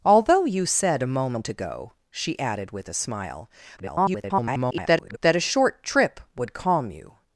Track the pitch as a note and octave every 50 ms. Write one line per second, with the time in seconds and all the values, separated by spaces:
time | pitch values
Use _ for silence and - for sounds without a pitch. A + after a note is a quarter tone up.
0 | _ G#3 G3+ A3 A3 - E4+ G4 F#4 C#4 F#3 F#3+ F#3 - - - G3 F3+ D#3 B2+
1 | B2+ B2+ C3 C3+ C3+ C3 B2 A2+ A2 - G2+ - F#2+ D#2+ A#1+ B1 - - _ _
2 | _ _ - - - E3 - - C#3 A#2+ G#2 G2+ G2 F#2+ - G2 F#2+ - F2 -
3 | - - A2+ G#2 F#2+ D#2+ B1+ D2+ - _ _ - - - - - - - - -
4 | F#3+ F#3+ F#3 G#3 G#3 G3 G3 F#3+ A#2 A#2 C3 C3 B2+ B2+ - - - - E3 E3
5 | - - - - - E3 D#3+ F3 E3+ - - C4+ C4 A3 - _ - - - C#4
6 | B3 - _ - - _ _ - G2 F#2+ _ - - F#3 F3+ D#3 B2+ G#2 D#2 C#2+
7 | - - - _ _ _ _